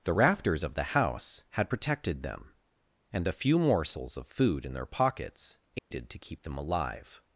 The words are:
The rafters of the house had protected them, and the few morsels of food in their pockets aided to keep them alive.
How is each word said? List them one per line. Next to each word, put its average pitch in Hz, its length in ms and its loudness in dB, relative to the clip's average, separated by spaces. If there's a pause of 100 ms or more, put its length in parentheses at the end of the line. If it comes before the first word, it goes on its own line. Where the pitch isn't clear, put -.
The 90 100 0
rafters 104 520 4
of 71 120 -4
the 73 80 0
house - 640 0
had - 200 -2
protected 98 560 -2
them, 55 300 -8 (580)
and 92 140 -2
the 90 80 2
few 151 260 2
morsels 87 580 2
of 65 100 -10
food 78 380 2
in 65 100 -8
their 64 100 -4
pockets - 760 -2 (160)
aided - 360 -10
to - 80 -10
keep - 240 -12
them 71 140 -6
alive. 73 640 -4 (140)